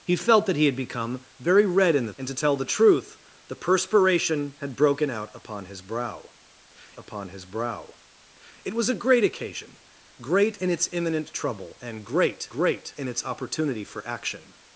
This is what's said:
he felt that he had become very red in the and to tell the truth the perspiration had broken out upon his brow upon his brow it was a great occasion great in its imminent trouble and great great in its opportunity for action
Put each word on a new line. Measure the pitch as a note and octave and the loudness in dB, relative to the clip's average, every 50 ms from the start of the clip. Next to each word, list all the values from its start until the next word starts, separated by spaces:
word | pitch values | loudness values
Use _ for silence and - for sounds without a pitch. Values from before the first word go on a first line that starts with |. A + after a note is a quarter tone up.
| _ | _
he | - F3+ | 0 0
felt | - - A#3 A#3 G#3+ G#3+ | 2 4 6 6 6 6
that | G3 E3+ | 2 2
he | C#3+ D3+ | 4 4
had | C#3+ B2+ | 2 2
become | B2 C3 - - A#2+ A2+ A2+ B2 B2+ - - - - | 0 -6 -6 -4 -6 -4 -4 -6 -8 -10 -18 -20 -6
very | B2+ E3 F#3 G3+ G#3+ | 0 4 4 6 4
red | G3 F3 F#3+ F#3+ F3 D#3 | 4 4 4 4 4 4
in | C#3 A#2+ | 2 0
the | G#2+ F#2+ | -2 -6
and | - C3+ B2+ | -8 -8 -8
to | C3+ | -6
tell | - D#3 D3 C#3+ | 0 2 2 2
the | C3 C3 | 2 -2
truth | - - - A3 A3 E3 C3+ A2+ - - - - - - - - - | -4 2 6 6 6 6 6 2 -6 -20 -20 -20 -20 -20 -20 -14 -14
the | B2 | -14
perspiration | - - F3+ F#3 F#3 - - G#3+ G#3 F#3 F#3 F3+ E3 - - D#3+ D3 C#3+ C#3+ C#3 - | -6 0 2 2 2 2 2 4 4 4 4 2 2 0 0 -2 -2 -4 -6 -8 -10
had | C#3+ C#3+ B2 | -10 -10 0
broken | G#2+ D3 C#3+ C#3+ - D3+ C#3+ | 4 4 4 4 2 0 -2
out | A#2+ A2 G#2+ - - | -2 -4 -6 -8 -10
upon | A#2+ - - G#2+ G2+ F#2+ | -16 -12 -8 -8 -8 -8
his | F2 G2 F#2 | -10 -12 -14
brow | F#2 F#2 A2+ A#2 A#2+ A2+ F2+ D#2 - - - _ - - - _ _ _ - - - - - | -10 -6 -4 -4 -4 -4 -8 -10 -14 -20 -20 _ -20 -20 -20 _ _ _ -20 -20 -20 -20 -20
upon | A#2+ - - A2 G#2 G2 | -20 -16 -10 -10 -10 -10
his | F#2 F#2 G2 F2+ | -10 -12 -14 -14
brow | F2+ F#2+ A2 A#2 A#2+ G#2+ E2+ D#2+ D#2+ - - - - - _ - - - - - - - - - | -8 -6 -4 -4 -4 -6 -8 -12 -16 -20 -20 -20 -20 -20 _ -20 -20 -20 -20 -20 -20 -20 -10 -10
it | F#3 G#3+ | -4 -2
was | A#3 A3 G3+ | -2 0 0
a | B3 | -2
great | F3 - C4 B3+ A#3+ G#3+ | 0 4 4 4 6 4
occasion | F3 - - B2+ G2+ F2+ - - - - - - - - - - - - - | 2 0 -2 -8 -8 -8 -10 -14 -14 -20 -20 -20 -20 -20 -20 -20 -20 -20 -14
great | A#2+ B2 E3+ G3 G#3 A3 G#3+ | -4 0 2 4 4 2 0
in | - F#3+ F3+ | -2 -2 -2
its | F3 E3 - - | 0 0 -2 -4
imminent | F3+ F3 E3+ E3 D#3+ D#3 D3+ - | -2 -2 -2 0 -2 -2 -4 -6
trouble | - - - C#3 A2 F#2+ F#2+ E2+ E2 - | -8 -4 -4 -4 -4 -4 -10 -14 -14 -14
and | B2 A#2+ A2 A2 G#2 | -12 -10 -10 -10 -8
great | G#2 B2 F3 F3+ C#3+ G#2 - - - | -2 2 2 2 2 0 -6 -14 -8
great | - B2+ F3 F3 C3+ G2+ - - - | -4 0 0 0 0 -2 -8 -14 -8
in | - B2+ | -6 -6
its | B2+ A#2+ - - | -4 -4 -4 -6
opportunity | C3 A#2+ - C3 A#2 - - D#3 D3 B2 G#2+ G2+ | -6 -6 -6 -6 -6 -2 -2 0 0 -2 -4 -6
for | - - G#2+ - | -8 -10 -10 -8
action | A#2 A#2+ A2 - - - F2+ D#2+ - - - _ - _ | -8 -8 -6 -6 -8 -8 -8 -14 -20 -20 -20 _ -20 _